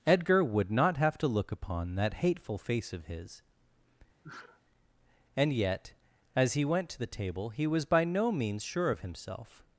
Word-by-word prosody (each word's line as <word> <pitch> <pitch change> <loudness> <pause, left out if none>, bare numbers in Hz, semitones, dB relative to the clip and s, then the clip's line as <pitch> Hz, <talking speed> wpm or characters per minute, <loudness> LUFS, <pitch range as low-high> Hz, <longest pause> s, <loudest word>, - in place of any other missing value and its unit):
Edgar 185 +2 +6
would 105 - 0
not 135 +10 +4
have 155 +1 +2
to 155 - +2
look 105 -7 -1
upon 85 0 -6
that 100 +1 -1
hateful 170 - -1
face 115 +2 -3
of 90 -4 -10
his. 85 +1 -12 1.9
And 140 +2 +3
yet, 95 -6 -2 0.4
as 130 0 +4
he 145 0 +2
went 170 +3 0
to - - -10
the 120 - -4
table, 100 +2 -6
he 150 +8 -2
was 160 -1 +1
by 165 +2 +5
no 205 +7 +1
means 105 - -2
sure 175 +9 0
of - - -2
himself. 90 -4 -12
125 Hz, 170 wpm, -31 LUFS, 100-165 Hz, 1.9 s, Edgar